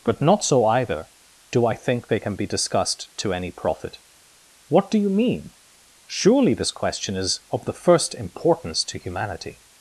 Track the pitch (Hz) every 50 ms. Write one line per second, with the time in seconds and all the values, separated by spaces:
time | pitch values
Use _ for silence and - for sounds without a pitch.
0 | _ - 107 - 143 156 202 202 - - 151 123 107 110 113 131 127 - 82 76
1 | 80 - _ _ _ - _ _ _ _ - 123 117 117 - - - - 123 120
2 | - - 117 101 - 110 98 - 104 - 107 95 - - - 104 87 - - -
3 | - - _ - - 107 90 90 90 87 - - - 87 - - - - - -
4 | - - _ _ _ _ _ _ _ _ _ _ _ _ 143 180 - - - 214
5 | 202 202 196 208 247 233 120 78 - - _ _ _ _ _ _ _ _ _ _
6 | _ - - - - 185 247 285 254 170 113 - 92 - - - - 92 - -
7 | - - 98 95 95 92 - - - _ - 120 - - - - - 180 175 160
8 | - - - - 117 - - - - 165 165 - - - 78 - - - - 87
9 | - 95 87 92 110 104 87 - - - - - - _ _ _